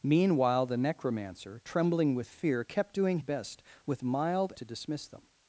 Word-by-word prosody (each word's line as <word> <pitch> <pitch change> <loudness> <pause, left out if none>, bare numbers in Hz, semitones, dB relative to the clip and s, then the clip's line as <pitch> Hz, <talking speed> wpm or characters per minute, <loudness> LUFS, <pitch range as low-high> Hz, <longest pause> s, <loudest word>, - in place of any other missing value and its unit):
Meanwhile 135 -5 +5
the 125 -1 -3
necromancer, 115 - -3
trembling 170 -5 +2
with 120 -2 -4
fear, 135 -8 -1
kept 205 - -2
doing 190 -3 +2
best 140 -7 -6 0.2
with 140 -3 -3
mild 165 +9 0
to 125 - -13
dismiss 130 +6 -7
them. - - -21
140 Hz, 155 wpm, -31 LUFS, 125-170 Hz, 0.2 s, Meanwhile